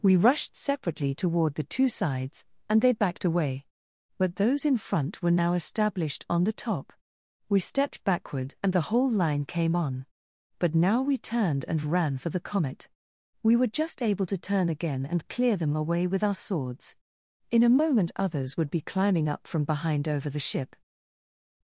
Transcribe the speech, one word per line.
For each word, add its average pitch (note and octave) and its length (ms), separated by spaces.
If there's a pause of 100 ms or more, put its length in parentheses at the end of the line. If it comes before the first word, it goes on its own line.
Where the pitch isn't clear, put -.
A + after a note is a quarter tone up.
We F#3+ 120
rushed A3+ 420
separately D3+ 560
toward E3 400
the - 160
two C4 180
sides, C3+ 560 (240)
and G#3+ 140
they B3+ 120
backed F#3+ 300
away. D#3 420 (520)
But F#3 200
those C4 280
in C#4 120
front E3+ 440
were F3 160
now F3 160
established F3+ 720
on F3 160
the G#3+ 100
top. - 380 (580)
We G3+ 100
stepped - 440
backward, C#3+ 600
and G3 100
the E3+ 140
whole B3+ 220
line D#3 360
came E3 300
on. C3 320 (500)
But E3+ 160
now F#3+ 300
we C4+ 160
turned F#3 480
and D3 240
ran D#3 260
for D#3+ 120
the E3+ 100
Comet. E3+ 500 (540)
We A3+ 120
were A#3+ 240
just D#4+ 220
able G3+ 240
to F#3 140
turn F#3+ 300
again D3 360
and F3 240
clear B3 260
them D#3 200
away E3+ 320
with F#3 160
our G3+ 120
swords. C3 600 (560)
In A#3 120
a A#3+ 140
moment C4 380
others D#3 420
would D3+ 140
be D#3+ 100
climbing F#3 480
up - 160
from D3 200
behind D3+ 420
over C#3+ 240
the C#3+ 160
ship. - 280 (1040)